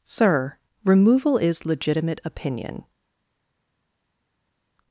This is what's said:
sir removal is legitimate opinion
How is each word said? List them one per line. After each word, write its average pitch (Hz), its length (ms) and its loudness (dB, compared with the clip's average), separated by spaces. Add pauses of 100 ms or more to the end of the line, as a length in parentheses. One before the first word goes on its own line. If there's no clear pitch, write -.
sir 151 520 0 (260)
removal 226 540 4
is 170 280 -2
legitimate 160 600 -4
opinion - 600 -10 (2000)